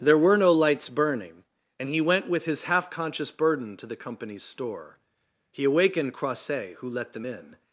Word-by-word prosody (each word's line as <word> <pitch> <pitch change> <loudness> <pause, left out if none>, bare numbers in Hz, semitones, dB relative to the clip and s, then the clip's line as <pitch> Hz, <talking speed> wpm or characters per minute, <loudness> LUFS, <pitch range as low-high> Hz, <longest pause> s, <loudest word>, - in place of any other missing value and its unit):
There 150 +2 +7
were 180 +6 +6
no 190 -4 +6
lights 155 -5 +3
burning, 120 - -2 0.4
and 130 - -6
he 155 +3 0
went 180 +4 +2
with 165 -2 -1
his 155 -3 -3
half 180 +1 +1
conscious 160 -3 -5
burden 130 -11 -1
to - - -13
the 115 0 -9
company's 110 -4 -12
store. - - -9 0.5
He 140 - -7
awakened 160 -1 +2
Croisset, - - -4
who 125 - -9
let 120 -1 -7
them 115 +2 -9
in. 125 -3 -12
150 Hz, 185 wpm, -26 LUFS, 120-165 Hz, 0.5 s, There